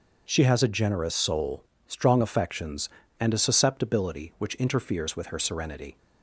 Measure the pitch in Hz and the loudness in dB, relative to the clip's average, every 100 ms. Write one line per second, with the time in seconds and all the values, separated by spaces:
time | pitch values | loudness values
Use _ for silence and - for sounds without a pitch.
0 | _ _ - - 131 123 123 - 107 95 | _ _ 0 4 6 6 2 2 0 0
1 | 82 - - 78 73 67 _ _ _ - | -2 -2 -2 0 -2 -6 _ _ _ 2
2 | 135 123 113 - 90 - 80 71 - - | 4 4 2 0 -2 -6 -8 -8 -10 -12
3 | _ _ 113 107 - - 135 135 110 113 | _ _ 0 0 2 4 2 2 -2 0
4 | 92 73 80 _ 101 - 127 135 - 87 | -2 -6 -12 _ -8 -2 0 0 -2 -4
5 | 78 - - 80 - 82 80 71 71 - | -4 -6 -8 -6 -4 -4 -6 -8 -12 -16
6 | _ _ | _ _